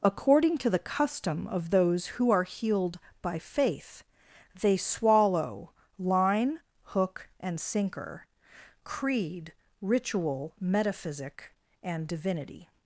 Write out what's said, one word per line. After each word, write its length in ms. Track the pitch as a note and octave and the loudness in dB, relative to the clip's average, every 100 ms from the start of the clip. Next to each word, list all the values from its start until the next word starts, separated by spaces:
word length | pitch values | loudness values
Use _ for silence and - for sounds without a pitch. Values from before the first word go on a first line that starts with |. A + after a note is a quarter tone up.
According 540 | G3 - - D4 D#4+ E4 | 2 2 6 6 6 0
to 100 | A#3 | 0
the 80 | F3+ | 0
custom 640 | - - D4 - - D#3 F3 | -2 -2 -2 -2 -4 -4 -4
of 220 | F3+ E3 | -6 2
those 380 | F#3+ F3 F3 - | 4 4 2 -4
who 240 | - B3 | 0 4
are 120 | G3 | 4
healed 540 | F3+ - A3 G3+ F3+ F3 - _ | 2 -4 0 0 0 -6 -20 _
by 160 | F3+ - | -6 -6
"faith", 680 | - - C4 C#3 - - - _ _ - _ - | -4 0 2 0 -10 -20 -20 _ _ -20 _ -2
they 160 | G#3 | 2
swallow 960 | F#3+ - - A3 A3 G#3 F3 C#3 G2+ - _ _ - | 2 0 0 4 6 6 2 -2 -8 -14 _ _ -6
line, 600 | F3+ F#3 F#3+ G#3 B3+ D#4+ _ _ | 0 2 4 2 0 -4 _ _
hook, 440 | - G3+ F#3 - - _ | -4 -2 -2 -4 -20 _
and 200 | F#3 E3 | -8 -6
sinker, 680 | - G#3+ G3 - - - - _ _ - - _ | -4 -2 -2 -6 -10 -12 -16 _ _ -20 -20 _
creed, 680 | - - C4+ B3+ E3 F3+ D#3+ _ _ _ | -12 -6 -2 -2 -2 -8 -14 _ _ _
ritual, 760 | G3 A#3+ - G3+ D#3+ C3+ D#3 _ | 0 0 0 -2 -2 -4 -8 _
metaphysic 920 | F3+ G3+ G#3 - E3+ C#3+ C#3 - - _ _ _ | 0 0 0 -4 -10 -8 -10 -14 -20 _ _ _
and 240 | F#3 E3 D#3 | -8 -6 -6
divinity. 640 | E3 F3 E3+ B2+ - F3 _ | -4 -4 -4 -6 -14 -20 _